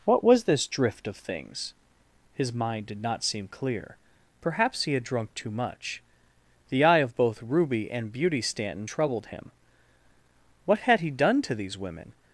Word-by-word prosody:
What 230 +4 +5
was 240 0 +8
this 145 - +3
drift - - -1
of - - -7
things? - - -8 0.6
His 130 -4 -2
mind 115 -3 -4
did 105 -1 -11
not 115 -1 -3
seem 105 -3 -1
clear. 115 - -6 0.4
Perhaps 225 +9 +1
he 155 - -1
had 130 -3 0
drunk 120 -2 -4
too 115 - -7
much. 120 +3 -6 0.7
The 135 +3 +3
eye 165 +1 +9
of 130 -5 0
both 120 -3 +1
Ruby 125 -4 0
and 115 -3 -5
Beauty 140 +1 0
Stanton 105 -1 -4
troubled 130 -2 -2
him. - - -15 1.1
What 205 +3 +4
had 235 -1 +6
he 165 - -3
done 215 - +4
to 130 - -3
these 100 -2 -7
women? 90 -4 -11
120 Hz, 170 wpm, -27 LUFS, 110-160 Hz, 1.1 s, eye